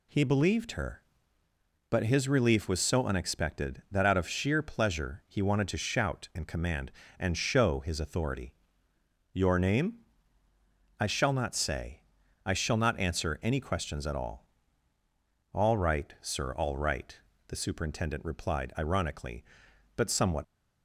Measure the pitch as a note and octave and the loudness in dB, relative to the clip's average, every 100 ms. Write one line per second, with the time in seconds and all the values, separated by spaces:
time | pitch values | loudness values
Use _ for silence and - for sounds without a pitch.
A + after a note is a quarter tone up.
0 | _ D3 C3 C#3 E3 A3+ - - C2+ - | _ 2 4 6 4 2 -2 -6 -6 -8
1 | _ _ _ _ _ _ _ _ _ A2+ | _ _ _ _ _ _ _ _ _ 0
2 | G#2+ C#3 C3+ C#3 A#2+ G#2+ - F2+ - B2+ | 4 2 4 4 6 4 4 0 2 2
3 | A2+ F#2+ - - D2+ - C#2+ C2 _ G2 | 2 0 -2 -2 -4 -2 -6 -6 _ 2
4 | G2 F#2 E2+ - C#3 D3+ D3+ - A2 E2 | 4 4 0 -4 0 0 -2 0 0 0
5 | C2 D#2+ _ - G2 G#2 G2 - - - | -6 -8 _ -2 0 0 0 -4 -2 0
6 | G#2 - - - D#2 E2 E2+ D#2 C2 - | -2 -4 -12 -12 -8 -4 -2 -2 -6 -14
7 | - - F#2 E2 - C3+ G#2 C#2 F2+ D#2+ | -20 -4 -2 -2 2 4 4 2 -4 -6
8 | D2+ F#2 D#2 B1+ B1 _ _ _ _ _ | -4 -4 -4 -4 -10 _ _ _ _ _
9 | _ _ _ F#2 F#2 F2+ F#2 A2 F#3 A#3 | _ _ _ 2 4 6 4 4 0 -6
10 | _ _ _ _ _ _ _ _ _ _ | _ _ _ _ _ _ _ _ _ _
11 | G#2+ - C#3 C3 A#2 - - C#2 A#1+ - | -2 2 2 2 -2 -2 -4 -4 -6 -14
12 | _ _ _ _ - F#2+ - A2+ A#2 - | _ _ _ _ -4 -2 2 2 2 2
13 | F#2 E2+ F2 D2+ A2+ C3+ - F2 - D2+ | -2 0 -2 -2 0 -2 -2 -6 -4 -6
14 | C#2+ C#2+ A#1+ G#1+ _ _ _ _ _ _ | -4 -4 -6 -10 _ _ _ _ _ _
15 | _ _ _ _ _ F#2+ G#2+ A2+ F2 D2+ | _ _ _ _ _ 0 2 4 2 0
16 | - - - - C2 B1 D2+ C#2 D2 C2+ | -4 -12 -8 -6 -4 -2 -4 0 -2 -2
17 | - - _ _ - - - - D#2+ - | -8 -20 _ _ -14 -8 -6 -4 -6 -4
18 | D#2+ D2+ E2 D2+ - D2+ C2 - D#2 F#2+ | -6 -4 -8 -6 -4 -4 -4 -4 -2 0
19 | E2 - C2 A#1 - - - _ _ - | -2 -6 -12 -12 -16 -20 -20 _ _ -4
20 | - - G#2+ D2+ C#2 _ _ _ | -2 0 0 0 -6 _ _ _